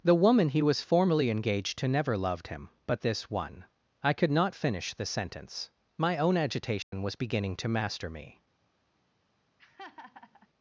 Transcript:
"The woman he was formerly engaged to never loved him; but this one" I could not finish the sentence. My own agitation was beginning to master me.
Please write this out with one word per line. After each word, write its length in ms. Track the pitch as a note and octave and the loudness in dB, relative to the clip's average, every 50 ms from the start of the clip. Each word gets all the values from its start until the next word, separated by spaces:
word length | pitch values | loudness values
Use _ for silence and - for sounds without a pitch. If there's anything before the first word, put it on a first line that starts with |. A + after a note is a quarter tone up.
| - | 6
"The 120 | E3+ F3 | 6 6
woman 340 | E3+ F3 G#3+ B3 A#3 F3 D3 | 6 6 6 6 6 4 4
he 140 | C3 D3+ D3+ | 4 4 4
was 180 | D3 C#3+ - | 4 2 2
formerly 500 | - - E3+ E3+ F#3 F#3 D#3+ D#3 C#3 A#2+ | 2 2 4 4 6 4 4 4 4 2
engaged 480 | G#2+ G#2+ G#2 A2+ G2+ G2+ G2 - - - | 2 2 0 0 0 0 -2 -4 -6 -2
to 80 | - | -2
never 280 | B2+ C3 C#3+ D3 C3+ A2+ | 0 0 0 0 0 -2
loved 320 | G2 F#2 F#2 F2+ E2 - | 0 0 -2 -2 -4 -6
him; 220 | - E2+ D2 C#2+ - _ _ _ | -12 -12 -12 -12 -16 _ _ _
but 160 | - - - | -4 -4 -2
this 280 | - A#2 A2 - - - | 0 -2 -2 -2 -6 -4
one" 360 | A2 F#2+ E2+ D2 D#2 F2+ F2+ _ _ _ _ _ _ _ - | -4 -4 -4 -6 -10 -16 -20 _ _ _ _ _ _ _ -2
I 100 | C#3+ D3 | -2 2
could 180 | - F#3 D#3 | 2 2 2
not 240 | C#3+ D#3+ F3+ G3 - | 4 2 2 0 -2
finish 380 | - - C#3+ G#2 F2 - - - | -2 -2 -2 -2 -2 -6 -8 -8
the 100 | - G#2+ | -8 -8
sentence. 680 | - - A#2 F#2+ F2 - - - - - - - - _ _ _ _ _ | -6 -4 -4 -6 -6 -8 -14 -16 -14 -14 -14 -14 -14 _ _ _ _ _
My 200 | - D#3 F3 F3+ | -4 -2 -2 0
own 200 | C#3+ D#3 F3 F#3 | 0 0 2 2
agitation 640 | F3 D#3 B2+ - A#2 - - G#2+ G2 - _ - G2 | 2 0 -2 -4 -6 -4 -2 -4 -4 -4 _ -8 -6
was 140 | G2 G2+ - | -6 -6 -6
beginning 400 | _ B2+ A2 A#2+ G#2+ G2+ F#2+ F#2 | _ -6 -2 -2 -2 -2 -2 -4
to 120 | - - A#2 | -4 -4 -2
master 400 | A2+ A2+ G#2+ G2 - - - E2+ | -2 0 -2 -4 -6 -8 -10 -10
me. 320 | D#2+ D#2 C#2+ - - _ _ _ _ _ _ _ _ _ _ _ _ _ _ _ _ _ _ _ _ _ _ _ _ _ - _ _ - G4 E4 _ - - A3 _ - - A3+ _ - - _ _ _ | -10 -12 -14 -18 -20 _ _ _ _ _ _ _ _ _ _ _ _ _ _ _ _ _ _ _ _ _ _ _ _ _ -20 _ _ -20 -20 -18 _ -18 -18 -18 _ -20 -20 _ _ -20 -20 _ _ _